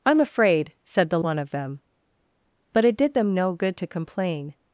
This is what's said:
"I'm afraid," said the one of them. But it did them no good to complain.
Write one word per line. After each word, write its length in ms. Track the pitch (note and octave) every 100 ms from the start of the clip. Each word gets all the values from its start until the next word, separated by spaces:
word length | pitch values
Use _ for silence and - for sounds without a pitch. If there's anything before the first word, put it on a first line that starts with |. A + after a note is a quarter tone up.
"I'm 140 | C4+ D4+
afraid," 540 | D4 - G#3+ D#3+ D#3 _
said 260 | - - E3
the 100 | E3+
one 160 | E3 D#3
of 120 | C#3
them. 300 | C#3+ C#3 C#3 _ _ _ _ _ _ _ _ _
But 120 | A3+
it 120 | A#3 G#3+
did 180 | C#4+
them 200 | C4+ G#3
no 200 | F#3 F#3
good 220 | F3 F#3+ F#3
to 80 | F3+
complain. 680 | F3 E3 - F#3 D#3 C#3+ - _